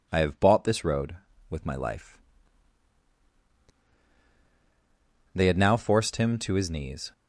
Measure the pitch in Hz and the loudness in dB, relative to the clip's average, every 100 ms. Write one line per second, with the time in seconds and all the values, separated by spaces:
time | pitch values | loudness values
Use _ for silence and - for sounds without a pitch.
0 | _ 82 78 - 95 107 - 110 85 71 | _ -2 -2 2 4 4 0 -2 -2 -2
1 | 69 87 _ _ _ 80 - 65 62 55 | -4 -12 _ _ _ -10 -8 -8 -8 -10
2 | - _ _ _ _ _ _ _ _ _ | -16 _ _ _ _ _ _ _ _ _
3 | _ _ _ _ _ _ _ _ _ _ | _ _ _ _ _ _ _ _ _ _
4 | _ _ _ _ _ _ _ _ _ _ | _ _ _ _ _ _ _ _ _ _
5 | _ _ _ 92 92 87 98 110 - 107 | _ _ _ 2 2 4 4 2 2 2
6 | 110 - 117 117 - 95 90 80 67 69 | 2 -2 -2 -2 -2 -2 -2 -6 -8 -12
7 | - _ | -16 _